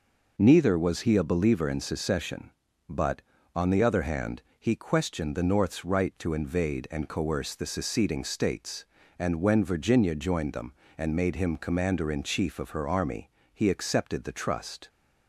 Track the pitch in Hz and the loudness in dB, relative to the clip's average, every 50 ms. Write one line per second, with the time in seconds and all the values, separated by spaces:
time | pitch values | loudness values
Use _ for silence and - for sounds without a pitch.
0 | _ _ _ _ _ _ _ - 98 117 151 175 143 117 90 82 82 90 85 - | _ _ _ _ _ _ _ 6 8 8 8 8 8 4 2 4 2 0 0 0
1 | - 120 107 98 85 85 92 87 92 113 117 80 80 71 69 69 - - 78 - | 2 2 4 4 4 2 0 2 4 2 2 2 0 -2 -2 -4 -4 -6 -6 -6
2 | - - 101 85 - - - - - - _ _ _ _ _ _ _ - 71 69 | -2 -2 -2 -2 -2 -8 -10 -12 -14 -18 _ _ _ _ _ _ _ -10 -4 -2
3 | 80 69 69 - _ _ _ _ _ _ _ 85 90 90 98 98 113 120 101 95 | -2 -2 -2 -4 _ _ _ _ _ _ _ 0 2 2 4 4 4 4 2 2
4 | 71 78 78 67 58 57 60 62 _ _ _ _ - 120 110 - - - - 160 | 0 0 -4 -4 -4 -6 -8 -10 _ _ _ _ -2 -2 -2 -2 -2 -2 -2 0
5 | 156 - - - 82 76 71 82 87 87 98 104 98 85 - - - 85 95 95 | 0 -2 -6 -4 -4 -4 -2 0 2 2 4 2 2 0 -2 -10 -4 -2 0 0
6 | 95 - _ _ - 87 78 78 78 67 76 90 82 76 71 64 - - - 78 | 0 0 _ _ -4 -2 -2 -2 -2 -2 0 0 0 0 -2 -4 -6 -6 -6 -6
7 | 73 - - 87 78 78 78 69 65 - - _ 87 - - 80 73 - - 123 | -6 -4 -4 -4 -2 -2 -2 -2 -4 -6 -8 _ -8 -6 -6 -6 -6 -4 0 0
8 | 104 80 80 67 - - - - 120 90 64 55 - - - - - _ _ _ | 0 0 0 -4 -6 -8 -4 -2 -2 -2 -2 -4 -10 -14 -14 -14 -16 _ _ _
9 | _ _ _ - 87 90 85 80 87 104 107 110 98 80 92 80 71 98 123 127 | _ _ _ -4 -2 -2 -2 0 2 2 4 2 2 0 -2 -2 2 4 4 6
10 | 107 87 80 76 78 92 90 82 76 71 - 62 58 62 - _ _ - _ - | 4 4 0 -2 -2 -2 0 0 -2 -4 -6 -8 -10 -10 -16 _ _ -20 _ -6
11 | 80 80 78 85 90 90 76 76 95 87 80 78 - - 87 87 90 95 95 80 | -4 -2 0 0 0 0 0 0 -2 -2 -2 -4 -4 -2 -2 0 0 0 0 0
12 | 82 76 76 71 69 - - - 98 78 - - 71 - - 80 71 71 87 95 | -2 -2 -2 -4 -4 -4 -2 -2 -2 -2 -4 -8 -10 -6 -6 -6 -4 -2 0 0
13 | 90 69 58 55 - _ _ _ _ _ _ _ 110 98 87 - - - - 120 | 0 -2 -4 -8 -12 _ _ _ _ _ _ _ 0 0 2 0 -4 -2 -2 -2
14 | - _ 85 69 62 73 69 - - - 78 58 - - - - - - _ _ | -2 _ -8 -8 -6 -10 -10 -6 -4 -4 -4 -4 -6 -14 -16 -16 -20 -20 _ _
15 | _ _ _ _ _ | _ _ _ _ _